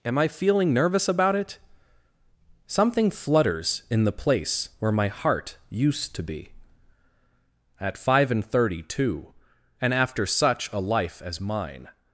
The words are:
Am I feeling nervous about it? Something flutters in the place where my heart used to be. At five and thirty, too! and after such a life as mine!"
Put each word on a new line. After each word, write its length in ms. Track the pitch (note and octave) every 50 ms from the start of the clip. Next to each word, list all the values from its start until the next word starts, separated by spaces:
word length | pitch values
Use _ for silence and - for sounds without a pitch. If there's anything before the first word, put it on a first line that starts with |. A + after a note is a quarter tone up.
| _
Am 140 | A#2 B2
I 100 | C#3+ D#3
feeling 460 | D#3 - - F#3 G3 G3+ G3+ F#3+ E3+ B2
nervous 340 | B2 D3+ F3+ F3+ G3 -
about 280 | - F#3 F3+ F#3 G3 G3
it? 240 | G3+ G3 - - - - _ - - _ _ _ _ _ _ _ _ _ _ _ _ _ _ - _ _
Something 440 | - - - G#3 A#3+ A#3 A#3 A3 G3+
flutters 720 | - - - C#3+ D3+ D#3 D3+ G#2+ E2+ D#2+ E2+ - - - - -
in 140 | - A2+ A2
the 80 | G#2
place 580 | - - - D3 C3+ G2 - - - - - - - _
where 140 | A2 A2
my 160 | G#2+ G#2+ G#2 G2
heart 500 | - - - D#3+ A#2 D#2 - - - - _ _
used 460 | - G#2+ C3+ D3 C#3 - - - -
to 60 | -
be. 300 | E2+ D#2 D#2+ D2 - - - - - - - _ _ _ _ _ _ _ _ _ _ _ _ _ _ _ _ _ _ _ _ _
At 180 | G2 F#2+ - -
five 320 | - - C3 C#3 C#3+ B2
and 140 | A#2+ A2 G2+
thirty, 380 | - - B2 A#2+ G#2 F2+ E2
too! 520 | D#2+ - - - C#3 A#2+ E2 D2 C#2+ - - - _ _ _ _ _ _ _ _
and 120 | B2+ B2 B2+
after 320 | C3 B2+ - - - G2+
such 460 | F2+ - - D3+ C#3 A#2+ - - -
a 80 | - G2+
life 420 | F#2 G2 A2 A2 F#2 E2 - -
as 180 | - F2+ E2 D#2
mine!" 480 | F#2+ G2+ G#2+ G#2+ F#2 D2 C#2 B1+ B1+ - _ _ _ _